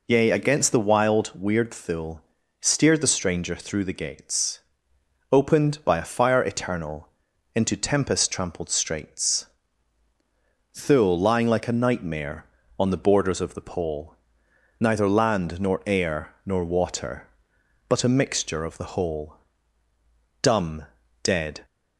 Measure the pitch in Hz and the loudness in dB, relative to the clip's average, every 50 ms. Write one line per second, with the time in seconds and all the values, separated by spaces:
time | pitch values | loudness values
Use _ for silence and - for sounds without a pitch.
0 | _ - 120 117 113 113 - 104 101 123 139 156 120 - - 123 104 101 107 104 | _ 2 4 4 4 4 2 2 2 0 0 2 0 2 2 2 4 4 4 4
1 | 107 107 107 110 104 - - - 95 104 107 113 117 113 - - - - 85 82 | 4 4 2 2 0 -2 -8 -6 -2 0 0 0 0 -2 -6 -12 -6 -6 -6 -4
2 | 80 80 80 78 _ _ _ _ _ _ _ _ - - - - 147 156 160 151 | -6 -8 -10 -12 _ _ _ _ _ _ _ _ -2 -2 2 4 4 4 4 4
3 | 147 - - - - 98 90 90 85 90 85 - - - - 101 95 92 87 - | 2 0 0 0 0 -2 -2 -2 -2 -4 -6 -8 -6 -4 -2 -2 -2 -2 -4 -6
4 | 85 71 69 - - - - - - - - - _ _ _ _ _ _ _ _ | -8 -8 -10 -14 -10 -6 -4 -4 -4 -4 -6 -10 _ _ _ _ _ _ _ _
5 | _ _ _ _ _ _ 135 139 139 - 165 156 151 147 143 - - - 85 82 | _ _ _ _ _ _ 4 4 4 4 4 4 4 2 0 0 0 0 0 0
6 | 82 - - - 123 127 127 127 - 98 - - - - 92 85 80 76 76 76 | -2 -8 -2 0 2 2 2 2 0 0 -4 -6 -6 -4 -6 -6 -6 -8 -10 -12
7 | - _ _ _ _ _ _ _ _ _ _ 117 113 - 104 - - - 147 143 | -14 _ _ _ _ _ _ _ _ _ _ -2 0 0 -2 -4 -2 -2 0 -2
8 | 131 - 104 - - - - - 92 87 - - 82 - - - - - 80 78 | 0 0 0 0 0 -4 -2 -6 -6 -6 -6 -10 -8 -6 -4 -4 -4 -4 -6 -8
9 | - _ _ - - - - - - _ _ _ _ _ _ _ _ _ _ _ | -8 _ _ -4 -2 -2 -2 -4 -6 _ _ _ _ _ _ _ _ _ _ _
10 | _ _ _ _ _ _ _ _ _ _ _ _ _ _ _ - - - 147 131 | _ _ _ _ _ _ _ _ _ _ _ _ _ _ _ -10 2 4 4 6
11 | 107 92 87 85 92 107 117 117 117 117 113 110 - - 117 117 123 123 123 - | 6 4 4 4 4 2 4 4 2 2 2 0 0 -2 -2 0 2 0 0 0
12 | - 82 78 76 73 71 78 80 - _ _ _ _ _ - - 98 95 92 82 | -4 -6 -6 -6 -6 -8 -8 -10 -14 _ _ _ _ _ -4 -2 0 0 0 2
13 | - 104 101 101 87 95 87 - 92 82 - 98 - - - 90 85 80 76 73 | 4 4 4 4 4 2 -2 -2 -4 -6 -6 -14 -14 -10 -8 -6 -4 -4 -6 -8
14 | 76 - _ _ _ _ _ _ _ _ _ _ _ _ _ _ 113 113 110 101 | -10 -14 _ _ _ _ _ _ _ _ _ _ _ _ _ _ 0 0 2 2
15 | 104 98 101 110 113 113 107 98 87 80 82 90 98 95 95 - - 104 101 95 | 2 2 4 4 2 2 0 0 -2 -4 -4 -4 -2 -2 -2 -2 -2 0 0 0
16 | 87 82 76 76 78 - _ _ _ 98 95 92 87 82 87 90 90 - - - | 0 0 -4 -6 -8 -10 _ _ _ -4 -2 -2 -2 0 0 0 0 -2 -4 -8
17 | - 62 62 - - _ _ _ _ _ _ _ _ _ _ _ _ _ 127 - | -8 -8 -10 -12 -16 _ _ _ _ _ _ _ _ _ _ _ _ _ 0 0
18 | - 123 127 135 135 - - - - - 80 78 80 82 - - 90 - - 101 | 2 2 2 2 0 -2 -4 -8 -6 -6 -6 -6 -6 -8 -8 -10 -12 -6 -4 -4
19 | 92 82 78 76 76 78 - _ _ _ _ _ _ _ _ _ _ _ _ _ | -4 -2 -4 -8 -10 -12 -16 _ _ _ _ _ _ _ _ _ _ _ _ _
20 | _ _ _ _ _ _ _ _ - 135 113 104 87 80 78 78 76 - _ _ | _ _ _ _ _ _ _ _ 2 2 2 2 0 -2 -8 -10 -14 -16 _ _
21 | _ _ _ _ _ 101 95 87 78 78 76 - - _ _ _ _ _ _ | _ _ _ _ _ 0 0 0 -2 -6 -10 -12 -20 _ _ _ _ _ _